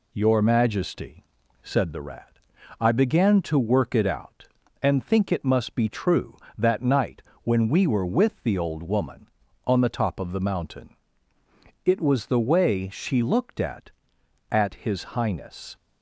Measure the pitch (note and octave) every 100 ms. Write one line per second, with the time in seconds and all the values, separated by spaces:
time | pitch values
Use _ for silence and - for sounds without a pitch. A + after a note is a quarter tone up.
0 | _ G2+ G#2+ A2 G#2+ A#2 A#2+ G#2 F2+ -
1 | C#2 E2 _ _ _ _ - A#2 F2+ D2+
2 | C#2+ B1 - _ _ _ - - A2+ A#2
3 | C3 D#3+ G3 G#3 - D3 A2+ B2+ B2 A#2
4 | F#2+ D#2 - _ - _ _ _ C#3+ C#3
5 | - A3 G#3 D#3 C3 C3 - - A2 -
6 | - D#3+ D2 - - - A#2 A2+ B2 C#3
7 | G2+ - _ _ - A#2 A2+ E3 F#3 G#2+
8 | F2+ A2 G#3+ _ A#2 F#2+ E2 D#2+ E2 G#2
9 | C#2+ - - _ _ _ - B2+ A#2+ -
10 | G2+ - F2+ F#2+ G2 F#2+ D#2+ - - _
11 | _ _ _ _ _ _ - _ - F#3+
12 | D3+ C3+ - B2 A2+ F3 E3+ F#2+ F#2+ -
13 | - B2+ A#2+ A3+ - - D#2+ A#1 - _
14 | _ _ _ _ _ A2 G2+ - A2+ F#2+
15 | - B2 A2+ F#2 - - - - _ _